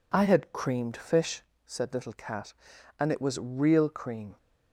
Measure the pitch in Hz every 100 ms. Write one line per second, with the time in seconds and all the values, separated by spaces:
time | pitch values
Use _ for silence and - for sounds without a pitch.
0 | _ 190 202 175 - - - 123 117 117
1 | - 165 165 - _ _ _ - 175 127
2 | 120 104 - 107 - _ - - - _
3 | 151 147 135 123 123 127 151 160 151 -
4 | 127 113 104 92 _ _ _